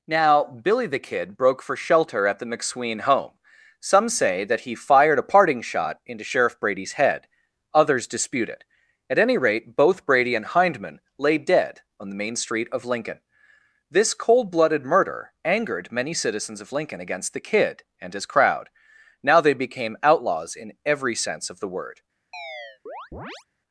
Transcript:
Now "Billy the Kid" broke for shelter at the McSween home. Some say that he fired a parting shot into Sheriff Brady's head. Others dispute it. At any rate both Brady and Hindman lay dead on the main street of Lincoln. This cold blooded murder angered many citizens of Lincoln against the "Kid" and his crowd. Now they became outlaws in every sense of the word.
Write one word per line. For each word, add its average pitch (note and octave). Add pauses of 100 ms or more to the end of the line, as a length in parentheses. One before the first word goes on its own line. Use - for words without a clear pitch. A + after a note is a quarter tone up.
Now D#3
"Billy G3
the C#3
Kid" G2
broke B2+
for C3+
shelter D3+
at G2+
the B2
McSween A#2
home. A#2+ (460)
Some G#3
say G2
that A2
he A#2
fired C#3+
a A2+
parting E3
shot D#2+
into A2
Sheriff B2
Brady's G2
head. G#2+ (460)
Others D3
dispute A2+
it. - (480)
At C3+
any A#3+
rate A2+
both E3+
Brady B2
and G#2+
Hindman B2 (180)
lay D3
dead C#3 (180)
on G2+
the G2
main G#2+
street A2+
of A#2+
Lincoln. A#2+ (720)
This G3
cold A3+
blooded D#3+
murder C3 (120)
angered D#3
many B2+
citizens G#2
of G2+
Lincoln C#3+
against F#2
the -
"Kid" - (180)
and F#2
his G2+
crowd. G2+ (520)
Now C3+
they C#3+
became B2
outlaws A2+
in A2 (100)
every C3
sense E2+
of F2+
the G2+
word. D#2+ (1700)